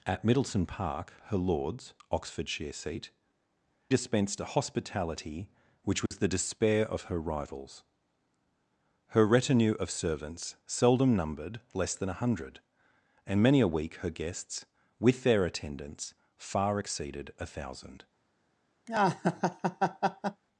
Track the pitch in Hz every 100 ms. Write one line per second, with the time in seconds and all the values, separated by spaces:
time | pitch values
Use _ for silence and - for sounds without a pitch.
0 | - 92 107 110 92 98 85 - 87 73
1 | - - - 101 92 78 69 123 - _
2 | - 85 - - 80 - 76 - 76 76
3 | - _ _ _ _ _ _ _ _ 131
4 | - 110 101 - - 147 - - - 104
5 | 85 73 80 80 104 _ _ _ - 95
6 | - - 98 92 - - 110 107 107 90
7 | - 87 80 76 71 67 67 - _ _
8 | _ _ _ _ _ _ _ _ _ _
9 | _ 113 107 120 - 123 110 107 92 -
10 | 90 76 76 82 - - - - 123 123
11 | 131 107 78 73 80 113 _ 95 85 -
12 | 95 90 120 104 65 - _ _ _ _
13 | _ _ - 98 120 139 101 80 80 -
14 | 87 80 80 92 - - - _ _ _
15 | 113 127 131 107 87 - 76 71 71 82
16 | - _ _ _ - 101 98 104 98 -
17 | 73 71 67 - - - 67 67 67 67
18 | - _ _ _ _ _ _ _ - 220
19 | 196 - 240 - 185 - 175 - 185 -
20 | 202 - 202 - _